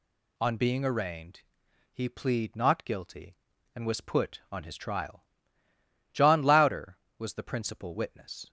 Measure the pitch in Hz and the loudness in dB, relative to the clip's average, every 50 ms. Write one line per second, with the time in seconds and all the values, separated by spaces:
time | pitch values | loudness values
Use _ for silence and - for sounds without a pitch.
0 | _ _ _ _ _ _ _ _ 117 120 117 104 120 120 127 135 139 135 123 113 | _ _ _ _ _ _ _ _ 0 0 2 2 0 0 2 0 0 0 0 0
1 | 98 90 85 82 82 87 - - _ _ _ _ _ _ _ _ _ _ _ - | -2 -4 -6 -10 -12 -16 -20 -20 _ _ _ _ _ _ _ _ _ _ _ -6
2 | 123 123 _ - - 135 123 117 113 104 _ 110 117 135 165 - _ - 110 95 | -6 -6 _ -4 -2 0 0 0 -2 -4 _ 0 2 2 2 2 _ -6 -6 -6
3 | 87 - - - 87 92 - _ _ _ _ _ _ _ _ 120 117 113 110 - | -6 -12 -16 -18 -18 -18 -20 _ _ _ _ _ _ _ _ -6 -4 -4 -4 -4
4 | - - - 143 104 - - - _ _ 98 95 78 82 87 - - 117 101 95 | -6 -2 0 0 0 0 -6 -20 _ _ -10 -10 -10 -10 -14 -10 -8 -6 -6 -6
5 | 80 73 - - _ _ _ _ _ _ _ _ _ _ _ _ _ _ _ _ | -6 -8 -12 -20 _ _ _ _ _ _ _ _ _ _ _ _ _ _ _ _
6 | _ _ _ - 143 151 160 156 139 139 147 156 151 135 95 78 73 - - _ | _ _ _ 4 6 6 6 6 6 6 8 8 8 6 2 -4 -10 -14 -20 _
7 | _ _ _ _ 113 107 - - - - - 117 107 - - _ - 87 82 101 | _ _ _ _ -10 -8 -6 -8 -6 -4 -6 -6 -4 -6 -10 _ -8 -8 -4 -4
8 | 110 - _ - - - - - - - | -4 -6 _ -20 -20 -18 -16 -18 -16 -18